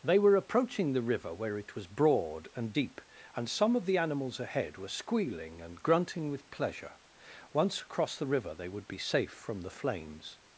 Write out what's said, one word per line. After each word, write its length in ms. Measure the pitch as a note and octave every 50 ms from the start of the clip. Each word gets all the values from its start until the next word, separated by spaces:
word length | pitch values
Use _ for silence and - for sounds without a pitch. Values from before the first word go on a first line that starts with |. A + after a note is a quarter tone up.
| -
They 140 | C3+ F3+
were 180 | G#3 G3+ G3+ G3
approaching 580 | F#3+ - - - A#3+ C4 - - - F#3 C#3+ C3
the 100 | B2+ A#2
river 280 | A#2 A#2+ G2+ - F2+
where 280 | E2+ F#2 A2 A2 G#2 G#2
it 160 | G2+ - -
was 100 | A2 G2
broad 640 | F2+ G2+ G#2 D3 D#3 C#3 G#2+ E2+ D#2 D#2 D#2+ - - -
and 180 | B2+ A#2 A2
deep, 300 | G#2 D3 B2+ - - - - - - - - - -
and 140 | B2 A#2+ A#2
some 260 | - - G#3 A3+ A#3+
of 100 | B3 F3+
the 120 | F#3 F#3+
animals 420 | F3+ E3 D#3+ D3 C#3+ C3+ B2+ - -
ahead 380 | B2 - - C#3 G2+ D2+ D2+
were 100 | F#2+ F#2+
squealing 720 | F#2+ - - - - A3+ A3+ G3 C3+ G2 D#2+ E2 D#2+ E2 E2
and 220 | E2+ E2 E2+ F2 -
grunting 480 | D#3 E3 E3+ F3+ F3 - E3+ D#3 D3
with 180 | C#3+ C3+ - -
pleasure. 460 | - - C#3+ G2 - - - D2+ - - - - - - - - - - - -
Once 300 | - D3 F3 G3 - -
across 360 | - - - - D#3 - -
the 100 | - D3+
river, 280 | C3 C#3 C3+ G#2 E2+ D#2+
they 140 | E2 F2 F2+
would 180 | F#2+ G#2 G2
be 100 | - G2
safe 340 | F2+ - - - C#3+ G#2 -
from 300 | - - - - A2 F#2+
the 160 | E2+ - -
flames. 600 | - - C#3 G#2+ F2 D#2 D#2 D2+ D#2 - - - - - - -